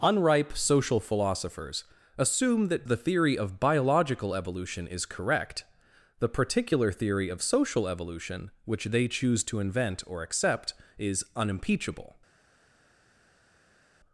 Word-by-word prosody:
Unripe 155 -7 +4
social 135 -5 +4
philosophers 100 -2 -3 0.3
assume 220 - +3
that 170 - -1
the 120 -1 +2
theory 160 +1 +2
of 95 -2 -5
biological 135 - +3
evolution 90 -1 -6
is 90 0 -4
correct, - - -2 0.5
the - - +1
particular 155 - +1
theory 100 0 -1
of 90 0 -4
social 270 - +2
evolution 90 +1 -7
which 110 -1 -4
they 120 +3 +2
choose 120 -1 +1
to 110 -3 -3
invent 100 0 -2
or - - -7
accept - - 0 0.2
is 100 0 -1
unimpeachable. 110 - -3
115 Hz, 115 wpm, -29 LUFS, 95-150 Hz, 0.5 s, Unripe